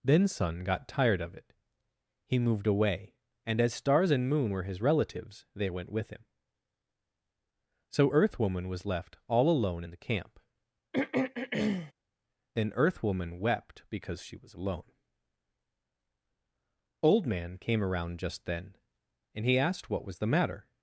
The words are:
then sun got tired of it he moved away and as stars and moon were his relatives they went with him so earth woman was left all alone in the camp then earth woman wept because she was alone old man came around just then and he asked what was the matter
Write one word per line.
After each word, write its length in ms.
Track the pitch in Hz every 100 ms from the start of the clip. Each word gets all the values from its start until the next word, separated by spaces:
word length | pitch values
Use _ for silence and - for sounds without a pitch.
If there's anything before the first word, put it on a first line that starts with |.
then 240 | 120 160 202
sun 340 | - 85 85
got 260 | 92 92 -
tired 340 | - 123 92
of 140 | 85
it 180 | - _ _ _ _ _ _ _ _
he 140 | _ 127
moved 260 | 120 107
away 480 | 104 101 107 90 101 _ _ _
and 160 | - 110
as 120 | 120
stars 360 | - - 147 185
and 200 | 131 127
moon 220 | 151 117
were 120 | 95
his 180 | 92 92
relatives 640 | 120 160 110 - - - _
they 160 | 101 98
went 220 | 90 80
with 180 | 104 -
him 160 | - _ _ _ _ _ _ _ _ _ _ _ _ _ _ _ _ _
so 220 | - 143
earth 300 | 147 175 -
woman 280 | 104 92 90
was 180 | 92 101
left 320 | 87 - - -
all 220 | 117 147
alone 340 | 156 101 85
in 100 | 85
the 60 | 87
camp 420 | - 107 - - _ _ _ _ _ 254 285 269 262 247 254 220 214 190 156 _ _ _ _ _ _
then 180 | - 107
earth 280 | - 160 -
woman 360 | 107 92 85 87
wept 460 | 107 113 _ - _
because 320 | 104 - 82
she 140 | - -
was 180 | -
alone 300 | 90 98 87 - _ _ _ _ _ _ _ _ _ _ _ _ _ _ _ _ _ _ _ _ _
old 240 | 151 220 156
man 320 | 92 85 92
came 240 | - 113
around 360 | 98 90 85 85
just 280 | 90 - -
then 300 | 85 92 - _ _ _ _ _
and 100 | 107
he 140 | 120 127
asked 320 | 151 190 -
what 160 | 98 95
was 140 | 90
the 80 | 107
matter 400 | 156 131 95 _ _